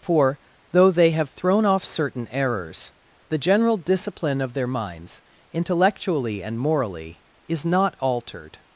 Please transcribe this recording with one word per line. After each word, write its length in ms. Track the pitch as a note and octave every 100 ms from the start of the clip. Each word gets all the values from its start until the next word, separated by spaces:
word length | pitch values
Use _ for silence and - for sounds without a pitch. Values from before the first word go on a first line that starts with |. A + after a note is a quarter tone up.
For, 380 | - E3 C3+ C#3+ _ _ _
though 200 | F3+ F#3+
they 200 | E3+ E3
have 180 | D#3+ D3
thrown 360 | - F3+ G3+
off 200 | G#3+ F#3+
certain 420 | - - C#3 B2 A#2
errors, 640 | C3+ C3 G#2+ E2 - - _ _ _ _
the 80 | D#3
general 400 | E3+ G#3 A#3 G#3+
discipline 640 | D#3+ F#3 - - D#3 C3+
of 120 | C3
their 140 | B2+ B2
minds, 540 | B2+ G2+ E2 E2+ - _ _ _
intellectually 880 | E3 E3+ F3 F#3+ - - D#3 A#2+ G2+
and 160 | F#2 A#2
morally, 640 | C#3 D#3 A2 E2+ D#2+ E2 _ _ -
is 160 | E3
not 320 | E3 F3+ G3 -
altered. 600 | C3+ B2 - F2+ D#2 - _